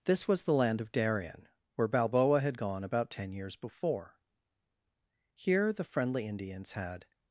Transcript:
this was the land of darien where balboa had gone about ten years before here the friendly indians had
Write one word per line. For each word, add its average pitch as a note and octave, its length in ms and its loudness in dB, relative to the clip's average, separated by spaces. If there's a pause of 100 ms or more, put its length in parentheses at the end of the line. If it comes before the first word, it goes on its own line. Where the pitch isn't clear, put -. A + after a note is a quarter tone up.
this F#3 220 2
was G3 180 0
the D#3+ 80 2
land A#2 280 2
of A2 100 -8
darien A2 560 -2 (280)
where A#2 120 2
balboa B2+ 520 4
had C3+ 180 -2
gone G2 280 -4
about A#2 260 -2
ten G2 240 -8
years G2 240 -8
before B2 600 -6 (1160)
here G3+ 400 0
the G3 100 -6
friendly B2+ 440 -2
indians F#2+ 460 -8
had F2+ 340 -8 (240)